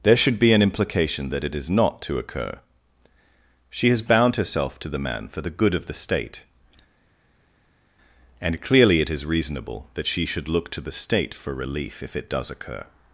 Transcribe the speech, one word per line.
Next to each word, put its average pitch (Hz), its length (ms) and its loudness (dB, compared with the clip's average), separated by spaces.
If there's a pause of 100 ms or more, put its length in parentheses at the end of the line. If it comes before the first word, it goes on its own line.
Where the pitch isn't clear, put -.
There 107 120 8
should 120 240 2
be 113 140 6
an 107 80 6
implication 87 680 0
that 67 140 -4
it 71 100 -4
is 73 160 -6
not 98 340 2
to 71 140 -4
occur. 57 420 -8 (1080)
She - 200 0
has 120 120 4
bound 113 340 4
herself 73 440 -2
to 80 100 -8
the 71 100 -4
man 57 280 -6
for 78 140 -10
the 80 80 -6
good 90 260 2
of 85 100 -4
the - 80 -8
State, - 500 -4 (2000)
and 85 200 -2
clearly 110 400 6
it 73 80 0
is 73 160 -4
reasonable 73 720 -4
that 76 120 -6
she 85 180 -2
should 78 240 -6
look 82 220 -2
to - 100 -8
the 69 100 -10
State - 420 -2
for - 220 -10
relief 67 480 -8
if - 120 -14
it - 140 -8
does 65 220 -4
occur. 58 340 -12 (280)